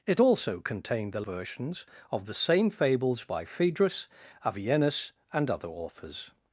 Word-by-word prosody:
It 190 Hz, +3 st, +5 dB
also 235 Hz, -, +5 dB
contained 105 Hz, +1 st, -4 dB
the 105 Hz, -, -3 dB
Versions 105 Hz, -, -7 dB, 0.3 s
of 95 Hz, -, -3 dB
the 105 Hz, -, -9 dB
same 190 Hz, +6 st, +5 dB
fables 130 Hz, -, +2 dB
by -, -, -5 dB
Phaedrus, 175 Hz, +2 st, +1 dB, 0.4 s
Avienus, 145 Hz, +9 st, +1 dB, 0.2 s
and 150 Hz, -3 st, +1 dB
other -, -, -3 dB
authors. 85 Hz, 0 st, -10 dB
130 Hz, 140 wpm, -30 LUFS, -, 0.4 s, It